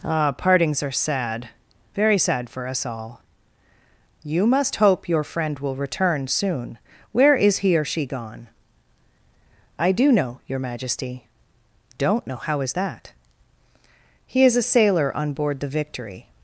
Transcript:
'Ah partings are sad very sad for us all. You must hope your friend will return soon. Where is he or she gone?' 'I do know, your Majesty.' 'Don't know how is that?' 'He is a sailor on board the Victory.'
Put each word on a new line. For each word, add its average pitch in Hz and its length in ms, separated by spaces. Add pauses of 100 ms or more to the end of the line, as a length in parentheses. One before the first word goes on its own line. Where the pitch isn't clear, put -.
'Ah 160 280
partings 165 500
are 139 100
sad 120 580 (440)
very 214 240
sad 127 320
for 127 180
us 131 180
all. 113 360 (1000)
You 165 240
must 262 300
hope 190 320
your 160 140
friend 151 360
will 139 160
return 139 520
soon. 123 500 (340)
Where 277 240
is 202 240
he 190 160
or 156 80
she 147 220
gone?' 120 440 (1300)
'I 180 140
do 247 200
know, 139 360
your 135 120
Majesty.' 127 680 (720)
'Don't 139 280
know 127 120
how 147 240
is 131 120
that?' 180 420 (1120)
'He 262 180
is 233 120
a 240 60
sailor 196 540
on 147 180
board 147 260
the 143 80
Victory.' 123 640 (140)